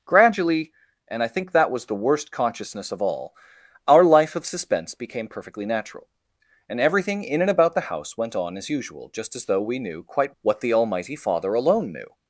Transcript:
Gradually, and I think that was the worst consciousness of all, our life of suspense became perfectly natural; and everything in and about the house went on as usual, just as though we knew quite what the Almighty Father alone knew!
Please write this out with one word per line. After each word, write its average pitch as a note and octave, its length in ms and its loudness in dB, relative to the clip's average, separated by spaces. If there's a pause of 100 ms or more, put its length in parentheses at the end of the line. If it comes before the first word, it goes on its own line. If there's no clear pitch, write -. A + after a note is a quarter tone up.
Gradually, F3+ 640 4 (360)
and A#2 160 -2
I A#2 40 0
think F3+ 240 -6
that D#3+ 200 4
was B2 140 -4
the A2 100 -4
worst C3+ 360 0
consciousness A2 600 -4
of F#2+ 100 -6
all, D2 340 -4 (520)
our D#3 160 10
life D#3 320 6
of E3 100 -6
suspense F2+ 500 -4
became A#2 320 -10
perfectly G2+ 380 -10
natural; A2 420 -6 (600)
and A#2+ 120 -8
everything F#3+ 440 0
in D3 180 -2
and F#3 100 2
about E3+ 240 2
the - 140 -2
house D#2 280 -8
went A2+ 180 -6
on F2+ 220 -4
as G2 120 -12
usual, E2 400 -8
just - 260 -10
as - 100 -10
though G2 160 2
we A#2 160 -4
knew F2+ 260 -8
quite - 380 -2
what G#2+ 200 0
the A#2+ 120 0
Almighty A2+ 420 0
Father F#2+ 400 -2
alone C#3+ 380 0
knew! A#1+ 240 -16 (140)